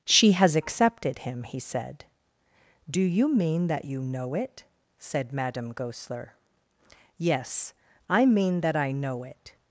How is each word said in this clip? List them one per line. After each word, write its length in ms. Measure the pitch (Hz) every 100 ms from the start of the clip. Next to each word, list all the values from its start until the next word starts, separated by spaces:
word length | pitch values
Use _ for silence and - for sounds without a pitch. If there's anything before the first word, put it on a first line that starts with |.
"She 280 | - - 220
has 220 | 180 190
accepted 640 | 156 - - 233 - 143 -
him," 240 | 123 123
he 160 | 117 131
said. 460 | - 123 123 143 - _ _ _ _ _ _ _ -
"Do 120 | 160
you 320 | 185 180 294
mean 340 | 269 165 165 175
that 180 | 151
you 160 | 143 135
know 320 | 131 127 127
it?" 300 | 156 254 - _ _ _ _
said 320 | - 147 123
Madame 420 | 139 127 123 117
Goesler. 560 | 117 123 - - 120 120 _ _ _ _ _ _ - _ _
"Yes; 560 | 170 135 127 - - _ _ _ -
I 160 | 185
mean 360 | 262 208 190 180
that 140 | 165
I 160 | 151 139
know 320 | 139 139 123
it." 300 | 127 - - _ _